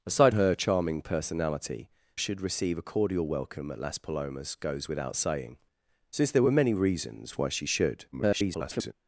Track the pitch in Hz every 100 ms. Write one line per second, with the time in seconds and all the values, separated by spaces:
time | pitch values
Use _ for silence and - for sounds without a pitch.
0 | - - 135 110 95 87 - 92 85 78
1 | - 82 - 82 80 76 - 60 - _
2 | _ - - 98 92 - 90 85 - 107
3 | 104 92 78 73 65 - 73 60 73 -
4 | - 76 71 67 71 - 78 71 69 73
5 | 65 - 87 73 60 60 _ _ _ _
6 | _ - 147 135 131 143 127 101 95 87
7 | - 55 55 - 69 - 73 - 80 57
8 | - 65 104 101 101 80 69 - - -